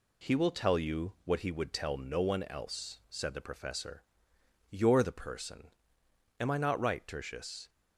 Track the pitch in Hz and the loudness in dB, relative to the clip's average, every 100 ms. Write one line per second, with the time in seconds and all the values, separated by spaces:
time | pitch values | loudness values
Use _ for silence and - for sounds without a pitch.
0 | _ _ - 135 170 - 101 87 78 78 | _ _ 0 4 4 4 4 4 4 0
1 | 85 - - 87 92 80 73 - 78 67 | -2 -6 0 0 0 -2 -4 -2 -2 -2
2 | 65 78 92 98 - 69 58 - - - | -2 2 2 0 -2 -8 -8 -8 -10 -14
3 | _ - 76 69 - 71 67 65 - - | _ -6 -4 -6 -10 -8 -6 -6 -10 -14
4 | _ _ _ _ _ _ _ 95 113 127 | _ _ _ _ _ _ _ 4 6 6
5 | 98 - - 62 - - - _ _ _ | 4 -2 -10 -8 -10 -12 -20 _ _ _
6 | _ _ _ _ 123 143 147 139 117 78 | _ _ _ _ -2 0 0 2 2 0
7 | - 73 - 62 - - - _ _ | -4 -8 -8 -10 -10 -12 -14 _ _